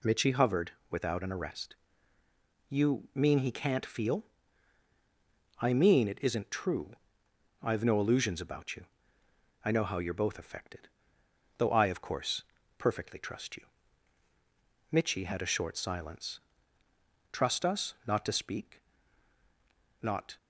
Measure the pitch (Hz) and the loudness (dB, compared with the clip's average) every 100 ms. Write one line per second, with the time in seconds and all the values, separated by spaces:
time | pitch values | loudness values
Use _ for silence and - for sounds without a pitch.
0 | 110 110 139 127 127 92 85 - _ 85 | 2 2 2 4 4 4 -2 -10 _ -4
1 | 85 87 95 92 78 - - - _ _ | -2 -2 -4 -4 -6 -8 -14 -18 _ _
2 | _ _ _ _ _ _ _ 139 147 131 | _ _ _ _ _ _ _ 2 2 2
3 | - - 147 147 131 - 143 131 - - | -4 2 4 4 2 -2 -2 -2 -4 -4
4 | 110 175 - _ _ _ _ _ _ _ | -2 -2 -6 _ _ _ _ _ _ _
5 | _ _ _ _ _ - 120 127 190 160 | _ _ _ _ _ -2 2 6 6 6
6 | 104 98 135 110 101 - 190 131 67 - | 4 0 -2 -2 -6 -4 -2 -2 -4 -16
7 | _ _ _ _ _ _ 117 110 117 107 | _ _ _ _ _ _ -2 2 4 4
8 | 104 127 110 85 85 69 - - - _ | 4 4 2 -4 -8 -10 -10 -12 -14 _
9 | _ _ _ _ _ _ 110 110 95 90 | _ _ _ _ _ _ 0 0 0 -2
10 | 85 87 104 - - - - - - _ | -2 0 -2 -2 -14 -14 -14 -20 -20 _
11 | _ _ _ _ _ - 120 117 101 90 | _ _ _ _ _ -2 2 4 4 2
12 | - 73 - - - _ _ _ 123 - | -6 -6 -4 -8 -10 _ _ _ 0 0
13 | - - - - - - - _ _ _ | -12 -12 -12 -12 -12 -14 -18 _ _ _
14 | _ _ _ _ _ _ _ _ _ 160 | _ _ _ _ _ _ _ _ _ 0
15 | 160 - 90 95 90 - 82 - - 90 | 0 -4 -4 -4 -4 -2 -4 -6 -6 -6
16 | 80 78 - - _ _ _ _ _ _ | -8 -12 -14 -14 _ _ _ _ _ _
17 | _ _ _ - 123 - 180 202 - - | _ _ _ 0 0 2 -2 -2 -8 -10
18 | - 107 - - - 101 - - _ _ | -2 -2 0 -4 -6 -10 -10 -20 _ _
19 | _ _ _ _ _ _ _ _ _ _ | _ _ _ _ _ _ _ _ _ _
20 | 113 98 - - | -4 -4 -6 -20